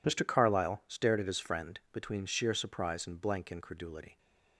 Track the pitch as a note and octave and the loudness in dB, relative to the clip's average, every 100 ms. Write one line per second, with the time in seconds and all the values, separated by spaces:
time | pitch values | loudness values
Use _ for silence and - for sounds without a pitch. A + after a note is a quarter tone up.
0 | - - - - A#2 G2 E2+ G#2 _ - | 0 0 2 6 6 6 2 -4 _ 0
1 | A#2+ A2 F#2+ F#2 - E2+ D#2 - _ A2 | 4 4 0 -4 -2 -4 -4 -14 _ -12
2 | - G#2 F#2+ - A#2 G#2 G2+ - F2 E2 | -4 -4 -2 0 0 0 -4 -4 -4 -4
3 | - E2+ G#2 G2 F2 F2 - E2 E2+ D#2 | -8 -4 -2 -2 -4 -12 -10 -10 -10 -10
4 | - - _ _ _ | -14 -20 _ _ _